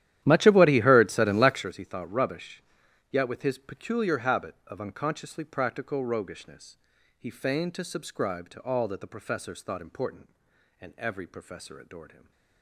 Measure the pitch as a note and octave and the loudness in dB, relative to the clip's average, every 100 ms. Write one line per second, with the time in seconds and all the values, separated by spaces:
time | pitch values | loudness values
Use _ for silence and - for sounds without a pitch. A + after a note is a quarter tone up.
0 | _ _ C3+ E3 A3 G3 E3 C3 A2+ B2+ | _ _ 4 8 8 10 8 8 8 8
1 | G#2 - G#2 G2+ C3 - F#2+ - F#2 F#2 | 8 2 0 4 4 2 -12 -12 -12 -12
2 | E2+ A2 A2+ E2+ - - _ _ _ _ | -8 -4 -4 -6 -16 -20 _ _ _ _
3 | _ C3+ B2+ A#2 C#3+ C3 - - - A#3 | _ -4 -4 -4 -6 -6 -14 -16 -6 -2
4 | G#3 C#3 B2 A2+ E2 _ - F#2+ G#2 - | -2 -2 0 0 -2 _ -16 -10 -10 -6
5 | D3 D#3+ - - D#3 - B2 - B2+ C#3+ | -6 -6 -12 -14 -10 -4 -4 -4 -8 -6
6 | B2 A2+ F2+ E2 - C#2+ - _ _ _ | -2 -4 -6 -14 -18 -20 -20 _ _ _
7 | _ _ B2 - C3+ C#3+ F3 E3+ F3 E3 | _ _ -14 -8 -4 -4 -4 -8 -10 -12
8 | - - A2 F2 F2 - B2 B2+ A2 F#2+ | -12 -6 -6 -6 -12 -14 -4 -2 -2 -6
9 | - G#2+ - A2+ - F2 - F#2 E2 - | -12 -16 -8 -8 -8 -14 -10 -10 -10 -8
10 | B2+ E2+ - _ _ _ _ _ F2+ - | -8 -8 -20 _ _ _ _ _ -20 -10
11 | A#2 F#2+ E2+ - - F2 - D2 - E2+ | -8 -8 -14 -16 -16 -18 -16 -20 -18 -20
12 | D#2 - _ _ _ _ | -20 -20 _ _ _ _